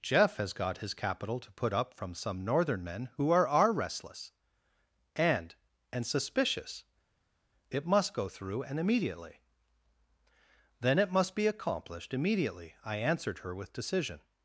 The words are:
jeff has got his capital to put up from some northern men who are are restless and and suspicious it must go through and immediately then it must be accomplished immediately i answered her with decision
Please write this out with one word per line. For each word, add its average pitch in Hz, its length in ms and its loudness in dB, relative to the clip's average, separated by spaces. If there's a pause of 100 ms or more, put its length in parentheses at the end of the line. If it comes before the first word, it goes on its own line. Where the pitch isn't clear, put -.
jeff - 360 4
has 101 140 -2
got 92 280 -2
his 104 160 -6
capital 104 440 -4
to 117 120 -16
put 113 220 0
up 117 200 0
from 90 220 -8
some 92 300 -6
northern 127 380 0
men 95 340 -8
who 143 120 2
are 170 180 6
are 160 240 6
restless - 600 -6 (840)
and 127 380 2 (400)
and 120 140 -2
suspicious - 760 -2 (840)
it 143 160 -4
must 190 280 2
go 98 140 -2
through 101 360 -6
and 139 160 -4
immediately 135 600 -2 (1400)
then 131 180 6
it 190 140 2
must 185 240 2
be 214 100 2
accomplished 117 680 -4
immediately 131 680 0
i 107 140 -4
answered 117 500 -2
her 90 80 -4
with 101 180 -10
decision 127 500 -4 (220)